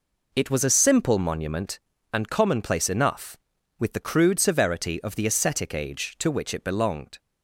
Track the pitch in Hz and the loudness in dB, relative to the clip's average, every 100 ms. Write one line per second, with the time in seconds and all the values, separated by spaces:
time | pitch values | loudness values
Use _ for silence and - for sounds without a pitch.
0 | _ _ _ - 135 135 135 - 269 262 | _ _ _ -4 0 2 2 4 6 4
1 | - 104 85 80 78 78 98 - _ _ | 4 2 2 -2 -2 -4 -6 -10 _ _
2 | _ 110 107 - 214 123 - 87 - 95 | _ -4 -2 2 2 2 0 -2 0 0
3 | 135 78 - - _ _ _ _ 117 - | 0 -2 -16 -18 _ _ _ _ -4 -4
4 | - 156 170 196 - 151 95 85 87 82 | -2 2 2 4 0 2 2 0 -4 -4
5 | - - 107 - - - 85 78 71 71 | -4 -2 -2 0 -2 -2 -4 -6 -6 -8
6 | - - 165 127 - 90 92 98 113 76 | -10 -4 -2 -2 -4 -6 -4 -2 -2 -4
7 | 64 - _ _ | -12 -20 _ _